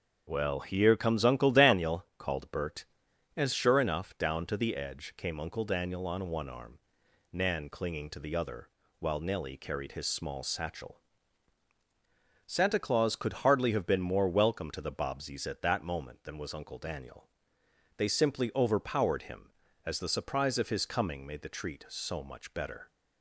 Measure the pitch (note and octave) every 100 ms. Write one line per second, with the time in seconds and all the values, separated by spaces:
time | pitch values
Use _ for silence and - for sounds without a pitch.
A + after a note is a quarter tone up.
0 | _ _ - D2+ D2 C2+ - F#2+ G#2+ A2+
1 | A#2 A2+ A#2 C3+ C#3 B2+ C#3 G2 D#2+ E2+
2 | - _ - C#2 - D2+ D2 - - _
3 | _ _ _ - C#3 - B2 C3+ A#2 D#2+
4 | F#2+ - E2 E2 E2+ G#2 A2+ C#2 C#2 C2+
5 | - - F#2 D#2 D#2+ A2+ G2+ F2+ F2+ F2+
6 | F#2 F2+ F#2 D#2+ C#2 A#1+ A#1 - _ _
7 | _ _ _ F2 F#2 E2 D2 - F2+ D#2
8 | D2 D2 D2+ E2 D#2+ A#1+ A#1+ _ _ _
9 | D#2+ D2+ E2+ G2 C#2 C2+ - C#2+ C#2 -
10 | - - D#2 C#2 C2+ - D#2+ - - -
11 | _ _ _ _ _ _ _ _ _ _
12 | _ _ _ _ - - G3 G3+ - A#2+
13 | A2+ - A2+ - C3+ C3+ B2 G#2+ F#2 F#2+
14 | F2+ F#2+ F#2+ F2+ A2 - D#2+ - C#2+ C#2
15 | C#2+ C2+ C#2+ C#2 - C2+ F2 F#2+ E2+ F2
16 | B1+ B1+ - D2+ D2 D#2 D2 - D#2+ D2
17 | B1 - _ _ _ _ _ _ _ -
18 | G#2+ - D3+ - A#2+ C3 A#2+ G#2 - C#3+
19 | G#2+ C#2 - G#1 G1+ _ _ _ - -
20 | F2 - - C#3 C#3 B2 A2 G#2 - -
21 | G2 C#2 C#2 D2+ - - F2+ C#2 - -
22 | - E2+ C#2 C2 - F2 C2 A1+ - _
23 | _ _